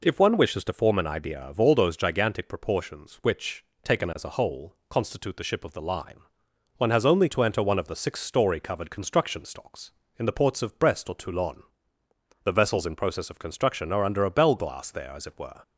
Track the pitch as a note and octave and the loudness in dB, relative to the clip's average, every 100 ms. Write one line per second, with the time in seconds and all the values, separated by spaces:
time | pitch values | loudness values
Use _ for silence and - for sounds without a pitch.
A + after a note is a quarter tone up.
0 | - - G3 A3 B2 - - - A2 G2 | 0 4 4 6 2 2 -6 2 2 4
1 | D#2 D#2 D#2+ D2 C2+ D2+ A#2+ C#3+ F2+ D#2+ | 0 -4 -6 -10 -8 4 6 6 4 2
2 | F2+ E2+ G#2+ F#2+ - - - F#2+ - D2 | -2 2 0 -2 -8 -6 -2 -2 -4 -16
3 | D2+ - A#2+ G2 - - _ _ - A#2+ | -20 -2 -2 -2 -6 -10 _ _ -2 0
4 | F2+ D#2+ - - F2 C2+ E2 _ _ C3+ | 0 -4 -6 -2 -2 -2 -14 _ _ -2
5 | G#2+ - G2+ - - A2+ E2+ F2+ D#2+ F2+ | -2 -6 -10 -8 -6 -6 -8 -8 -4 -4
6 | - - _ _ _ _ _ _ A#2 A#2 | -6 -16 _ _ _ _ _ _ 2 4
7 | A#2+ F#3 F3+ - A2+ G#2 G2+ G2 - - | 4 4 4 2 0 2 2 0 -2 -4
8 | - - - C3 G2+ D#2+ - E2+ E2+ - | -4 -4 -2 2 2 0 -6 -8 -8 -10
9 | F#2 E3+ - - - - - - - _ | -2 -2 -2 -8 -10 -16 -16 -20 -20 _
10 | _ _ A2+ - C#3+ - A2+ _ D#3+ G#2 | _ _ -4 2 0 0 -8 _ 2 2
11 | - - - F2+ F2 - _ _ _ _ | -8 -10 -6 -4 -4 -6 _ _ _ _
12 | _ _ _ _ - F#2+ G#2 G2+ E2+ D#2+ | _ _ _ _ 0 2 4 2 -2 -2
13 | F#2+ F#2 - - E2+ - C3+ - E2 G2+ | -4 -4 -10 -10 -12 -2 -2 -2 -2 0
14 | G2 G2+ G2 A#2 D#3+ A#2 D#2+ C2+ - - | 0 2 2 4 4 4 -2 -6 -10 -10
15 | C2 C#2+ - - C2+ - _ | -10 -12 -14 -12 -14 -14 _